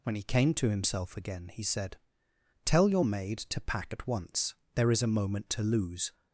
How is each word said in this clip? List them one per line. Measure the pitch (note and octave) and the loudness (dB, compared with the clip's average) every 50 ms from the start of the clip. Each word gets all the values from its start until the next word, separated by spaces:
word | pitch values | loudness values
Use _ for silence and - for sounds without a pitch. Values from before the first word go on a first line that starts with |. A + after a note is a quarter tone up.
| _ | _
When | A#2 G#2+ | -4 -6
he | G#2 G#2 | -6 -4
came | - - B2+ B2+ D3+ D#3+ | 0 2 4 4 4 2
to | - - A2+ | 2 0 0
himself | G#2 G2 G2 - - G2 F2+ - - | 0 0 -2 -2 -2 -4 -6 -6 -10
again | - F2+ - F#2+ F2+ F2+ F2+ | -12 -10 -10 -10 -10 -12 -12
he | - - G#2 | -12 -8 -6
said, | - - A2 G2 F#2+ - - _ _ _ _ _ _ _ _ _ _ _ _ _ | -4 -4 -4 -6 -8 -10 -16 _ _ _ _ _ _ _ _ _ _ _ _ _
'Tell | - D#3 E3 F#3+ | 4 6 6 6
your | G#3 F#3+ F#3 D#3+ | 6 6 4 2
maid | A2 G2+ G2+ F#2+ G2 A2 | 2 0 -2 -4 -4 -6
to | - - - - - | -6 -6 -6 -6 -6
pack | - - - G#2 E2+ - | -4 -4 -4 -4 -6 -8
at | - - - | -10 -10 -4
once. | B2 B2 G2+ E2+ - - - - - - _ _ _ _ | -4 -4 -4 -4 -6 -6 -6 -6 -6 -8 _ _ _ _
There | B2 A#2 A#2+ | 2 4 4
is | A#2 A2 B2 | 4 2 2
a | |
moment | A2+ A2 A2 G2+ G2 G2+ G2+ - _ | 2 2 0 0 0 -2 -4 -4 _
to | - - G#2 | -4 -2 0
lose. | G#2+ A#2 A2+ F#2+ F2 F2 F2+ - - _ _ _ _ | 0 0 0 0 -2 -6 -6 -8 -8 _ _ _ _